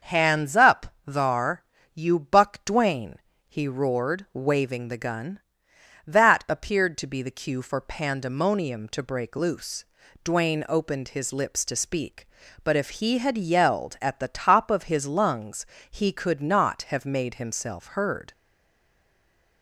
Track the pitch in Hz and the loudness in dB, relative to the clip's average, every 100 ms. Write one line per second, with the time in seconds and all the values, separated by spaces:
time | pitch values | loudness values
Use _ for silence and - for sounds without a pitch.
0 | - 170 160 156 147 185 254 - - _ | -2 2 4 2 2 6 8 6 -4 _
1 | - 143 135 120 127 175 _ _ _ - | -6 0 0 2 -2 -4 _ _ _ -6
2 | 165 170 139 202 202 - - 220 220 135 | 0 0 6 6 6 0 0 2 2 0
3 | 98 - _ _ _ - 143 127 139 123 | -8 -16 _ _ _ -6 -4 0 0 0
4 | 131 180 196 - 135 143 131 123 120 117 | -2 -4 -8 -4 0 0 0 -6 -8 -8
5 | 123 113 135 202 _ _ _ _ - - | -6 -6 -8 -12 _ _ _ _ -20 -20
6 | - 185 226 170 - 156 - 202 185 151 | 0 6 6 6 0 -6 0 0 0 -2
7 | 139 135 127 - - 127 - 135 - - | -8 -8 -8 -8 -6 -6 -4 -6 -6 -6
8 | 147 135 127 131 180 208 151 117 107 - | -4 -4 -4 0 0 0 -2 -6 -8 -8
9 | 127 127 117 139 170 143 - - - _ | -6 -6 -6 -2 -2 -2 -10 -14 -14 _
10 | - - - 175 165 156 - 160 - 139 | -20 -12 -2 2 2 0 0 -2 -2 -6
11 | 123 139 123 135 139 - - 120 - 175 | -6 -6 -6 -4 -4 -4 -6 -6 -4 -4
12 | 127 - - _ - - - 147 139 - | -6 -12 -20 _ -20 -6 0 0 0 -4
13 | 220 247 269 226 170 175 160 95 71 - | -2 0 0 -2 2 4 4 2 -6 -6
14 | 135 - 127 - - 202 - 202 - 156 | -6 -4 -8 -2 4 4 4 -4 0 -4
15 | 139 160 202 120 107 - - - - - | -2 0 0 -2 -8 -14 -16 -20 -20 -4
16 | 202 - 185 147 147 202 151 - - 139 | -4 -2 -4 -2 0 2 0 -2 -6 -6
17 | 139 135 123 - 117 - 123 90 - - | -2 -4 -4 -6 -8 -6 -8 -10 -8 -4
18 | 202 - - _ _ _ _ _ _ _ | -4 -4 -10 _ _ _ _ _ _ _
19 | _ _ _ _ _ _ | _ _ _ _ _ _